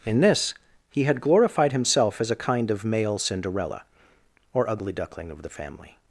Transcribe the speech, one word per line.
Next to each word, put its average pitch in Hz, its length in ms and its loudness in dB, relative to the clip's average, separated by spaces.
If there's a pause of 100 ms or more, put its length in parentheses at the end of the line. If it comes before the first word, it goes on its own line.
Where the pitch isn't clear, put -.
In 113 160 2
this 190 320 4 (360)
he 143 140 0
had 135 180 0
glorified 160 500 4
himself 123 480 2
as 117 120 -2
a 113 40 2
kind 120 360 -2
of 101 120 -2
male 110 340 0
Cinderella, 92 680 -4 (720)
or 123 160 2
ugly 101 240 -4
duckling 82 380 -8
of 76 120 -14
the 80 60 -12
family. 76 500 -14 (100)